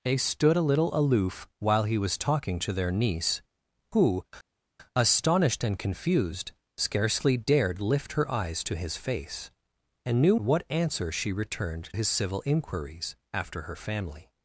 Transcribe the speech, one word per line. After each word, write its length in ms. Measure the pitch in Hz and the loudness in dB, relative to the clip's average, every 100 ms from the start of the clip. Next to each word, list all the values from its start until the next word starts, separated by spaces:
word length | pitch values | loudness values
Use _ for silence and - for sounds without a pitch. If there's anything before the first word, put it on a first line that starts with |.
They 140 | 127 131 | 0 0
stood 400 | - - 151 170 | -2 2 4 4
a 40 | |
little 340 | 156 143 170 | 4 4 2
aloof 520 | 151 147 120 92 - - _ | 2 4 4 2 -2 -18 _
while 240 | 104 107 | 2 2
he 140 | 107 110 | 2 0
was 200 | 98 - | 0 -2
talking 400 | - 151 - 87 | 0 0 0 -2
to 140 | - | -2
their 180 | 92 90 | -2 0
niece, 500 | 92 117 82 - - _ _ _ _ _ | 2 0 0 -4 -6 _ _ _ _ _
who, 340 | 220 147 92 - - - _ _ _ - 127 | 4 4 2 -6 -20 -20 _ _ _ -4 0
astonished 680 | 117 - 160 180 151 - | 2 2 2 4 2 2
and 140 | 110 98 | -2 -2
confused, 760 | 98 92 160 180 90 92 - _ _ - | -4 -2 0 2 0 -4 -12 _ _ -6
scarcely 580 | - 104 110 - 143 123 | -2 0 0 2 0 0
dared 460 | 110 147 95 87 | 2 2 2 0
lift 320 | 101 143 - | 0 0 0
her 160 | - 143 | -2 0
eyes 340 | 123 87 82 | -2 -2 -4
to 120 | - 87 | -4 -4
his 200 | 85 - | -4 -6
face, 540 | - 113 71 - - _ _ _ _ _ 120 | -4 -6 -6 -12 -14 _ _ _ _ _ -2
and 160 | 120 | 4
knew 160 | 160 226 | 4 4
what 280 | 104 160 - | 2 0 0
answer 420 | - 82 - 85 | -2 -2 -2 -4
she 220 | - 104 | -2 -4
returned 580 | 95 107 - 92 82 85 | -2 -4 -4 -4 -4 -6
his 160 | 101 110 | -4 -2
civil 340 | - 98 95 | -2 -2 -2
inquiries 720 | 139 156 - 85 73 82 - - _ | 0 0 0 -6 -6 -10 -12 -12 _
after 300 | 101 - - | -6 -6 -8
her 140 | 85 82 | -8 -10
family. 540 | - 107 90 71 - _ | -6 -6 -6 -10 -20 _